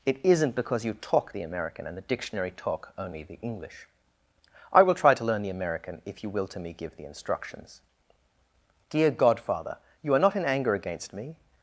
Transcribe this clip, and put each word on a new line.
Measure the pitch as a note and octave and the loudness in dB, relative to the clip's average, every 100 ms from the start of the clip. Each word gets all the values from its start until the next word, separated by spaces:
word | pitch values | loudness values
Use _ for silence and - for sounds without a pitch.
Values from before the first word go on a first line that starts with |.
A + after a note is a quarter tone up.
It | - C3+ | 0 2
isn't | F#3 E3+ D3 | 4 4 4
because | B2 - A#2 | 0 -2 -2
you | A2+ | -2
talk | G#2 - D#3+ - | -6 0 0 0
the | G2+ | -10
American | E2 F2 E2 - D#2 | -6 -4 -4 -6 -10
and | F2 | -10
the | |
dictionary | - A#2 - G#2 F#2 F2+ | -4 -4 -4 -4 -4 -4
talk | - D#2+ - - | -4 -4 -8 -10
only | F#2+ D#2 | -10 -10
the | D2+ - | -12 -10
English. | A#2+ G#2+ D#2 - - _ _ _ _ _ _ - - | -8 -8 -12 -16 -20 _ _ _ _ _ _ -20 4
I | - | 6
will | F#3 | 6
try | E3+ D3 | 6 4
to | B2+ | 4
learn | A2+ G#2+ | 2 0
the | G2+ | -2
American | F#2 F2 E2 - E2+ | -4 -4 -4 -6 -10
if | - G2 | -12 -10
you | G#2+ | -6
will | G2+ F#2+ | -4 -4
to | G2 | -6
me | E2+ | -10
give | E2+ D#2+ - | -8 -12 -10
the | |
instructions. | D2 D2 - F2+ - - - - _ _ _ _ _ _ _ _ _ _ _ | -16 -12 -4 -4 -4 -14 -18 -20 _ _ _ _ _ _ _ _ _ _ _
Dear | D3+ D#3 | 2 2
godfather, | B2 B2+ A2+ - E2+ D#2+ - _ _ | 6 4 4 0 -4 -4 -12 _ _
you | D3 | 2
are | C#3 | 4
not | F#3+ G3 | 4 2
in | |
anger | D#3 C3+ B2 | 0 0 2
against | G2+ F2+ E2 - | 0 -2 -8 -10
me? | G2 C3 D#3+ _ _ | -12 -12 -16 _ _